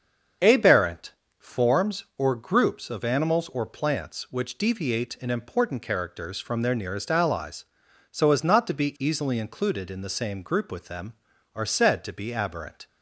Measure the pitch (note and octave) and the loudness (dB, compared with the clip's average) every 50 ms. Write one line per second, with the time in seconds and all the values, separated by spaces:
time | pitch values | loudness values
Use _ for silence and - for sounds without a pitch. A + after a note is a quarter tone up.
0 | _ _ _ _ _ _ _ _ F3+ G#3 B3+ A#3+ G3+ F#3 C#3+ A2+ F#2 E2+ E2 - | _ _ _ _ _ _ _ _ 6 6 6 8 8 8 8 8 6 2 -2 -8
1 | - - _ _ _ _ _ _ - - - - B2 A#2+ B2+ D#3+ G3 G#3+ G3 - | -16 -20 _ _ _ _ _ _ -20 -10 0 2 4 4 4 2 2 -2 -4 -8
2 | - _ _ - C3+ C3+ B2+ A2 A2+ - F#3 A#3+ B3 - - - - - A#2+ G2+ | -12 _ _ 0 0 0 0 0 -4 2 2 4 4 4 0 -4 -10 -10 -8 -4
3 | - A#2 B2 C#3 D#3 D#3+ D#3+ E3+ E3 - - C3 A2 - - - D3+ D3+ C#3 F#2+ | -2 -2 0 0 2 2 0 0 -2 -4 -6 -6 -6 -6 -6 -4 -2 -2 -2 -2
4 | D2+ C#2 - - - _ - B2 B2 - - _ G3+ A3+ A#3 A#3 E3+ C3 A2+ A2+ | -4 -8 -12 -14 -14 _ -6 -6 -6 -6 -6 _ -2 -2 -2 -2 -2 -2 -2 -2
5 | B2 _ - - B2+ B2 B2 A#2+ A2+ - - A#3+ A#3+ A#3 C#3 A#2 - - G#2+ F#2 | -2 _ -8 -8 -4 -4 -4 -4 -6 -4 -2 -2 0 0 -2 -8 -4 -4 -4 -4
6 | F2+ E2 _ - E2+ E2+ G2 - - - A#2+ A2+ A#2 B2 B2+ A#2 G2 F2+ G2 G2+ | -4 -6 _ -10 -10 -8 -8 -10 -6 -4 -2 0 0 0 0 -2 -4 -4 -6 -6
7 | - - D#3+ E3 F3 D#3 A2+ E2 D2+ D#2 - - - _ _ _ _ _ _ _ | -4 -2 0 0 2 2 0 -2 -4 -8 -12 -16 -18 _ _ _ _ _ _ _
8 | _ _ - - D#3 D3+ D3 C3+ - D#3+ G3 A#3 A#3 - D3 C#3 C#3+ C#3+ - _ | _ _ -2 2 4 4 4 4 4 4 4 4 4 0 -2 -2 -2 -4 -2 _
9 | C3 D3+ D#3 - D3 C#3 B2+ A2+ A2 G#2+ - - G#3 G#3 D#3+ G2+ F#2 F2 F#2+ F#2+ | -2 -2 -2 -2 -2 -2 0 -2 -2 -6 -4 -4 -2 -2 -2 -2 -6 -6 -8 -8
10 | F#2+ F#2+ - - B2 G#2 G2+ G2 F2+ - D#3 G3+ G#3 - G2 E2+ - - F2 F2 | -6 -6 -4 -4 -4 -4 -4 -6 -4 -2 -2 -2 -2 -4 -10 -10 -10 -10 -10 -10
11 | F2+ A2+ A2+ _ _ _ _ _ _ _ _ A2 A2 - - - A#3+ G#3 B2 F2+ | -10 -10 -14 _ _ _ _ _ _ _ _ -6 -4 -2 0 2 4 2 2 0
12 | - - F2 - G2+ A2+ A#2+ A#2 G#2 F#2+ F2 E2 D#2 - - _ - _ _ _ | -6 -12 -10 -8 -8 -6 -2 -2 -4 -4 -4 -8 -10 -12 -14 _ -20 _ _ _